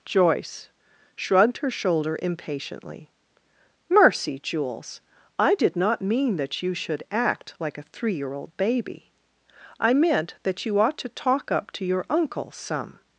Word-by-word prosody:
Joyce 180 -5 +1 0.5
shrugged 200 +6 +4
her 280 - -2
shoulder 160 -9 0
impatiently. 165 -5 -7 0.8
"Mercy, 370 - +6
Jules, 140 -5 -5 0.4
I 400 - +5
did 385 - +1
not 200 +6 +1
mean 225 +2 +1
that 140 +3 -4
you 180 0 -1
should 160 -3 -4
act 235 +4 -1
like 155 -3 -5
a 145 - -10
three 220 +6 -4
year 140 -3 -5
old 140 +4 -10
baby. 230 +5 -2 0.7
I 225 +2 +4
meant 280 - +2
that 190 +2 -3
you 205 -2 +1
ought 245 +8 +3
to 250 - -6
talk 260 +3 -1
up - - -1
to 190 - -6
your 185 0 -1
uncle 315 -1 -1
some. - - -7
190 Hz, 150 wpm, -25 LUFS, 160-240 Hz, 0.8 s, Mercy